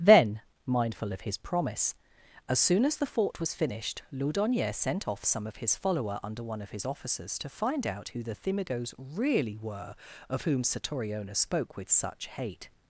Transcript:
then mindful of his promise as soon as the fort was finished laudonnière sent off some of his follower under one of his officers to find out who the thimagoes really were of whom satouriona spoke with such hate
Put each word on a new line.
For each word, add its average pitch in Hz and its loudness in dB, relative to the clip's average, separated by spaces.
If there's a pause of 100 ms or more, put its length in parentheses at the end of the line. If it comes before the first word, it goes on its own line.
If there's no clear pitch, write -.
then 139 10 (240)
mindful 117 0
of 95 -6
his - -4
promise - -2 (560)
as 131 2
soon 196 6
as 302 2
the 285 0
fort - 0
was 165 -2
finished 113 -4 (100)
laudonnière 151 0
sent 156 -2
off 104 -4
some 107 -2
of 110 -6
his - 0
follower 117 -2
under 110 -6
one 113 -6
of 104 -8
his 110 -6
officers - -6
to - -8
find 269 -2
out 101 -4
who 120 -6
the 110 -4
thimagoes 180 -2
really 139 -2
were 104 -8 (340)
of 131 -2
whom 131 0
satouriona 107 -4
spoke - -2
with 95 -10
such - 0
hate - -8 (220)